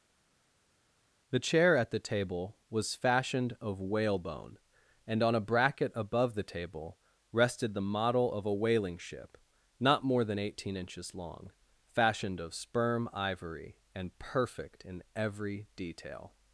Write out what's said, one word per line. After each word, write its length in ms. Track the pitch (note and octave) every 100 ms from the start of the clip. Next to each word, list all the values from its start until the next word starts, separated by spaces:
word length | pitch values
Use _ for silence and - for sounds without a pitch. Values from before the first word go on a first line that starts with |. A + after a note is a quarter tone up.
| _ _ _ _ _ _ _ _ _ _ _ _ _
The 80 | B2
chair 360 | - D#3+ F3
at 160 | D3 A2+
the 80 | A2
table 580 | - G#2 F#2+ F2+ F#2+ - _
was 260 | A2 G2+
fashioned 640 | - B2+ B2 C3+ C3+ B2 -
of 200 | A2 F#2+
whalebone; 760 | F#2+ G#2+ A2 F#2+ F2 C#2+ G#1 - _ _ _ _ -
and 160 | A2+
on 120 | A#2
a 60 | A#2
bracket 500 | G2+ A#2 C3+ - C3
above 400 | A#2+ G#2 A#2 B2
the 80 | G#2
table 560 | F#2+ E2+ E2+ D#2 D#2+ - _ _ _
rested 400 | A2+ B2 - A#2
the 60 | G2+
model 520 | G2 G#2 A#2 B2 B2
of 120 | G#2
a 80 | G#2
whaling 440 | G2+ A2+ A2+ F#2 F2
ship, 400 | - C2 - - _ _ _ _
not 240 | B2+ C3+
more 180 | C3 B2+
than 160 | G#2+ G2+
eighteen 380 | G#2 - G2+ F#2+
inches 380 | F#2 - F2
long, 360 | F2+ E2+ D#2+ - _ _ _ _
fashioned 520 | - A2+ G#2 G#2 F2+
of 160 | E2+
sperm 540 | - - A#2+ A#2 A#2 A#2
ivory 680 | G#2+ G2 F#2 E2+ D#2 E2+ - _
and 220 | F#2+ F2+ _
perfect 680 | - B2+ A#2+ - - -
in 180 | F#2+ F2+ -
every 520 | A2 A2 G2+ G#2 G2+ G#2
detail. 600 | - F2+ E2 - - - _ _